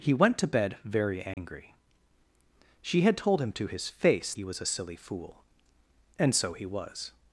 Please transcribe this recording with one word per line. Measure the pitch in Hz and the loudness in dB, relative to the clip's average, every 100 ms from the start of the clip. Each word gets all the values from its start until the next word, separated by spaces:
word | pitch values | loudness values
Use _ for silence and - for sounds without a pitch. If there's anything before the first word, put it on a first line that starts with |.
He | 147 | 2
went | 131 208 247 | 6 4 4
to | 185 | 0
bed | 120 101 - | 2 0 -4
very | 110 107 104 95 | -2 0 0 -2
angry. | 95 92 80 73 - _ _ _ _ _ _ _ _ _ _ _ | -6 -10 -10 -14 -16 _ _ _ _ _ _ _ _ _ _ _
She | - 180 | 0 4
had | 196 | 4
told | - 208 190 | 2 2 2
him | 117 | 0
to | - 101 | -4 -6
his | 92 - | -6 -10
face | - 180 101 - | 2 2 4 -2
he | - | -8
was | 95 90 | -8 -6
a | 90 | -6
silly | - 87 85 | -6 -8 -12
fool. | - 95 82 - _ _ _ _ _ _ _ - | -10 -10 -10 -16 _ _ _ _ _ _ _ 0
And | 151 | 2
so | 113 90 | 2 -2
he | 82 | -6
was. | 95 98 87 - - _ _ | -6 -6 -8 -12 -14 _ _